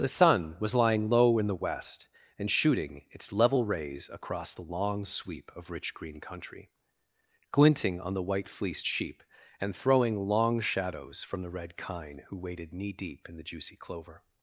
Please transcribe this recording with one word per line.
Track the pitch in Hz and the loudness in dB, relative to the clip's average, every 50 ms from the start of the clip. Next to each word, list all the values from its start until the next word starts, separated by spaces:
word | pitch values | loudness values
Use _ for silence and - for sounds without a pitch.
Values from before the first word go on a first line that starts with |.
The | - | -2
sun | 135 - - 180 170 131 95 82 78 80 - | -2 4 6 6 6 6 4 0 -4 -4 -4
was | 107 107 113 | -2 2 4
lying | 123 117 113 110 107 107 107 | 4 4 6 4 2 2 4
low | 120 120 123 120 117 | 6 6 6 6 6
in | 110 104 | 4 2
the | 104 98 87 | 0 0 -2
west | 92 85 78 67 - - - - - _ _ - - _ _ - | -2 -4 -4 -4 -8 -12 -14 -14 -16 _ _ -20 -20 _ _ -6
and | 101 - | -2 0
shooting | - - - 156 135 95 78 71 73 71 _ _ | 0 2 4 2 2 2 0 -4 -8 -14 _ _
its | - - - - | -8 -6 -6 -4
level | 101 101 117 120 135 131 117 | 4 4 4 6 6 2 2
rays | 104 98 82 76 71 69 69 - - | 0 -2 -2 -2 -6 -6 -10 -10 -12
across | - - - - 98 85 82 - | -12 -12 -8 -6 -6 -6 -4 -6
the | - - | -8 -8
long | 87 80 85 90 101 104 101 104 101 | -8 -8 -4 -2 -2 -2 -2 -2 -4
sweep | 95 - - - 92 82 73 - - - | -4 -4 -4 -4 -6 -10 -10 -12 -14 -16
of | 90 85 - | -14 -10 -8
rich | 85 80 - - | -8 -6 -6 -8
green | - - 90 80 76 76 | -8 -8 -12 -10 -10 -12
country, | - - 90 90 - - - 90 90 _ _ _ _ _ _ _ _ _ _ _ _ _ _ _ _ _ | -12 -12 -12 -12 -12 -14 -16 -18 -20 _ _ _ _ _ _ _ _ _ _ _ _ _ _ _ _ _
glinting | - 143 147 156 147 - - 98 90 87 | 6 8 8 8 8 6 2 0 -2 -2
on | - 90 98 | -4 -2 -2
the | 95 | -2
white | 90 90 98 98 98 - | 0 0 0 -2 -2 -6
fleeced | - - 101 92 85 - - | -6 -4 -2 -2 -2 -2 -4
sheep | - - - 90 73 - _ - _ _ - - - _ _ | -4 -2 -2 -4 -6 -6 _ -20 _ _ -20 -20 -20 _ _
and | 98 101 98 | -4 -4 -4
throwing | - - 135 135 131 123 117 110 101 | 0 4 4 6 6 6 4 2 0
long | 98 98 104 110 113 117 120 117 | 2 2 4 4 4 4 2 0
shadows | 110 - - 95 92 92 82 76 69 69 - - - | 0 0 -2 0 -2 -2 -4 -6 -10 -6 -6 -6 -4
from | - - 92 | -4 -4 -6
the | 92 87 | -6 -6
red | 87 90 85 82 - | -6 -6 -8 -8 -10
kine | - - - 90 85 78 76 71 71 - - | -12 -8 -6 -6 -6 -8 -10 -12 -14 -12 -12
who | 101 | -10
waded | 92 90 90 90 85 85 80 | -8 -6 -8 -8 -8 -10 -10
knee | 85 92 101 101 | -8 -6 -6 -6
deep | 92 - 98 85 69 - _ - | -6 -6 -8 -8 -10 -12 _ -14
in | 85 80 | -14 -12
the | 76 - | -12 -10
juicy | - 78 - - - | -10 -8 -8 -10 -10
clover. | _ - - 90 85 80 - 80 82 _ _ _ _ | _ -10 -10 -8 -8 -8 -12 -18 -20 _ _ _ _